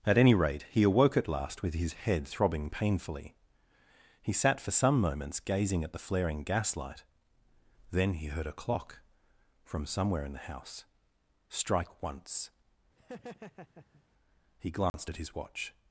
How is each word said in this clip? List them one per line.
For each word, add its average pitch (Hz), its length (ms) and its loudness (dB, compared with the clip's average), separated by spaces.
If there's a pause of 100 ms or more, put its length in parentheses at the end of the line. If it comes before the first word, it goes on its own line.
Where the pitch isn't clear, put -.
At 104 140 4
any 127 160 10
rate 76 380 2
he 110 100 4
awoke 104 340 6
at 127 120 2
last 69 340 -4
with 85 140 -2
his 82 180 0
head 82 340 0
throbbing 78 440 0
painfully. 95 640 -4 (840)
He 104 120 -2
sat 135 260 2
for - 120 -6
some 135 280 4
moments 73 400 0
gazing 95 440 0
at 78 100 -8
the 80 60 -8
flaring 85 420 -2
gaslight; 90 640 -4 (880)
then 92 240 2
he 78 120 -8
heard 76 200 -4
a 76 60 -8
clock - 480 -6 (640)
from 78 220 -6
somewhere 92 400 -2
in 69 80 -8
the - 160 -12
house - 360 -14 (640)
strike - 520 -2
once. - 480 -10 (2000)
He 90 120 -6
glanced 90 400 -2
at 82 100 -10
his 76 140 -10
watch. - 420 -10 (160)